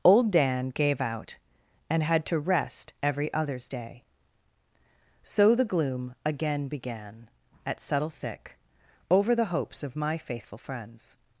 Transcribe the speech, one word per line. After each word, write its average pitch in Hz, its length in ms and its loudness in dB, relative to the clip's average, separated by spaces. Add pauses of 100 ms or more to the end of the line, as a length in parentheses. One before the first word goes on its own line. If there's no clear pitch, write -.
Old 214 280 6
Dan 131 400 2
gave 143 280 2
out 113 380 -6 (520)
and 160 140 2
had 160 240 2
to 160 120 0
rest 147 540 -2 (100)
every 143 300 -2
others 143 360 -4
day. 120 340 -10 (1160)
So 208 320 4
the 240 120 2
gloom 131 500 -2 (100)
again 147 420 -2
began 113 640 -10 (360)
at - 160 -4
settle 151 280 0
thick - 480 -10 (540)
over 202 240 4
the 226 100 2
hopes 170 380 -2
of 135 120 -8
my 151 220 -2
faithful 117 400 -8
friends. 113 600 -12 (240)